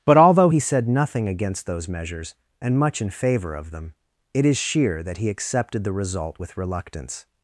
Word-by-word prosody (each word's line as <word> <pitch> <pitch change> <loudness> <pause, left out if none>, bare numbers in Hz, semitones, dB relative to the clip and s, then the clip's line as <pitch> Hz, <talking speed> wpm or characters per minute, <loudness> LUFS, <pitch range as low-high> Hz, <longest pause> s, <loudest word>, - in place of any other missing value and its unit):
But 150 +1 +8
although 180 +3 +9
he 160 -2 +4
said 130 -3 0
nothing 125 -3 0
against 95 0 -5
those 85 -1 -6
measures, 85 -3 -9 0.3
and 125 +2 0
much 150 -3 +1
in 105 - -3
favor 110 -8 -2
of 75 +2 -12
them, 80 0 -13 0.4
it 135 +2 +2
is 145 -3 +4
sheer 115 - 0
that 90 0 -9
he 110 +1 -2
accepted 115 +1 -3
the 100 - -3
result 95 -4 -5
with 90 -2 -13
reluctance. 90 -7 -8
100 Hz, 195 wpm, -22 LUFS, 85-130 Hz, 0.4 s, although